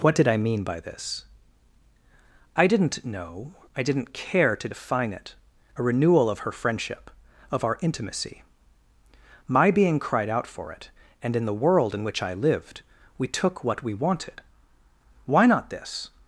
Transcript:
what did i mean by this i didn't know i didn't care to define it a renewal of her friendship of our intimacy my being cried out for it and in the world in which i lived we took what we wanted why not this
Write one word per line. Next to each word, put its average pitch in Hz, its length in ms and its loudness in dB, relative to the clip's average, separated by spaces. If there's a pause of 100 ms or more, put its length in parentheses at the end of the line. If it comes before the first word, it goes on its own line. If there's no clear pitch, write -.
what 156 140 4
did 147 120 6
i 113 100 2
mean 107 260 0
by 90 160 -6
this - 460 -12 (1300)
i 175 120 6
didn't 190 380 2
know 101 480 -10 (220)
i 135 80 -4
didn't 135 300 -2
care 143 420 0
to - 140 -10
define 117 460 -4
it - 220 -16 (420)
a 127 60 -4
renewal 131 460 4
of 104 100 -4
her 110 120 -6
friendship - 600 -4 (400)
of 135 120 -2
our 113 180 -2
intimacy - 600 -6 (1040)
my 147 240 4
being 180 280 4
cried 107 300 -2
out 113 180 -2
for 80 240 -12
it - 180 -18 (320)
and 120 140 -4
in 113 100 0
the 107 80 -2
world 127 400 2
in 104 100 -4
which 107 200 -4
i 92 100 -4
lived 107 480 -2 (360)
we 135 100 -2
took - 360 -4
what 113 200 -4
we 113 100 -4
wanted 151 480 -4 (880)
why 170 160 6
not 220 240 4
this - 400 -12 (180)